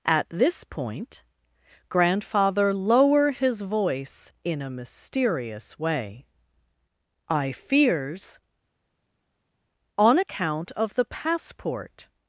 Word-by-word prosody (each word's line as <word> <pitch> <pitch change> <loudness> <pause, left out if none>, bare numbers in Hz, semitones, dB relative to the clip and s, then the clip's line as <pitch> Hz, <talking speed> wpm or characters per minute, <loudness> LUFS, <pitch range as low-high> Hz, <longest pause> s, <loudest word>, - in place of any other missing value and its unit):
At 160 -2 +3
this 255 - +2
point 125 -8 -8 0.7
grandfather 195 +2 +3
lower 275 +9 +5
his 260 -4 0
voice 190 -10 -3
in 165 -4 -2
a 135 - -7
mysterious 125 - -3
way. 135 -7 -4 1.0
"I 145 -4 0
fears, 175 - +1 1.6
on 230 - +7
account 175 - -2
of 220 -1 -2
the 250 -2 +1
passport. 330 +6 -5
190 Hz, 90 wpm, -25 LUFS, 150-240 Hz, 1.6 s, on